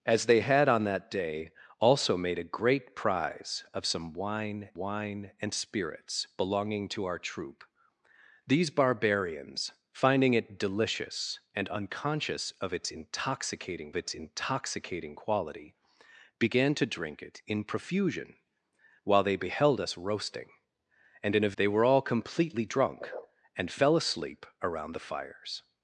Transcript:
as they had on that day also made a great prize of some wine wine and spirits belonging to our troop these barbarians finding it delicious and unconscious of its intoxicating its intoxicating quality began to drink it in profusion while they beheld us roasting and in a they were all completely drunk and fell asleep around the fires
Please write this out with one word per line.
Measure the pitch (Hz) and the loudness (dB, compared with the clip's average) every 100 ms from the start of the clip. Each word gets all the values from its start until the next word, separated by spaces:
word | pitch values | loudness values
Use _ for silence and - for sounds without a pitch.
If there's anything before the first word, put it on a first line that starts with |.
as | - 113 | 4 2
they | - 117 | 6 6
had | 104 139 143 | 6 6 6
on | 113 | 4
that | 104 95 - | 4 0 -2
day | 101 82 78 82 _ - - | -4 -2 -4 -8 _ -20 4
also | 113 139 - 90 | 4 6 2 0
made | 90 87 | 0 -2
a | 85 | -4
great | - 113 139 - | 0 2 2 -2
prize | - 107 92 78 - - - - | -2 0 0 -2 -4 -10 -10 -8
of | 98 | -6
some | - 90 82 | -4 -4 -6
wine | 80 101 107 107 104 101 | -6 -4 -4 -4 -8 -10
wine | 85 98 104 104 101 101 _ | -8 -6 -4 -4 -6 -10 _
and | 104 | -6
spirits | - - 110 82 - - - - - | -6 -4 -4 -4 -8 -10 -8 -8 -4
belonging | 95 101 104 104 98 | 0 0 0 -4 -4
to | - | -4
our | 92 85 | -4 -4
troop | - - 76 - - _ _ _ _ _ - _ - | -6 -8 -10 -12 -20 _ _ _ _ _ -20 _ 0
these | 143 165 | 2 2
barbarians | - 131 113 110 101 92 73 67 67 - _ _ | 4 4 4 2 2 0 -6 -10 -10 -10 _ _
finding | - 131 135 131 | 2 4 6 6
it | 117 107 98 | 4 0 -4
delicious | 101 98 110 - - - - - _ | -2 0 0 -2 -6 -8 -8 -10 _
and | 104 98 | -6 -4
unconscious | 107 101 - 143 151 - 73 - _ | -4 -6 -4 -4 -2 -4 -4 -6 _
of | 95 | -4
its | 87 - | -4 -6
intoxicating | 80 78 - 135 135 - 90 - 82 76 87 | -10 -10 -6 -4 -4 -6 -6 -8 -8 -6 -6
its | - | -6
intoxicating | - 78 - - 131 - - - 87 78 | -10 -10 -8 -4 -4 -4 -8 -8 -8 -8
quality | 73 - 107 78 71 76 _ _ _ - - - _ | -10 -2 -2 -2 -10 -16 _ _ _ -20 -20 -20 _
began | 113 123 139 | 2 4 2
to | 147 | 2
drink | 123 - 80 73 | -2 -2 -8 -10
it | - - - | -16 -18 -4
in | 107 | -4
profusion | 104 110 - 185 190 90 64 - _ _ _ _ _ _ | -2 -6 -2 0 0 -2 -10 -18 _ _ _ _ _ _
while | - 101 | 4 4
they | 98 95 | 4 0
beheld | 90 - 147 113 | -2 2 4 4
us | 87 - | -2 -6
roasting | 92 104 - 62 - _ _ _ _ _ _ - | -4 -4 -4 -10 -14 _ _ _ _ _ _ -6
and | 104 | 0
in | 104 | 2
a | 104 98 | 2 2
they | 101 | 2
were | 104 | 4
all | 120 135 | 6 6
completely | - 117 - - 165 - | 4 -2 -2 0 0 0
drunk | 107 135 110 65 - - - _ _ - | -2 2 0 0 -10 -12 -14 _ _ -6
and | 90 | -6
fell | - 139 160 | 2 4 6
asleep | - - 71 71 - _ | 2 -4 -6 -10 -20 _
around | 92 80 78 | -4 -2 -6
the | 80 | -8
fires | - 73 69 - - - _ _ | -6 -8 -8 -14 -12 -14 _ _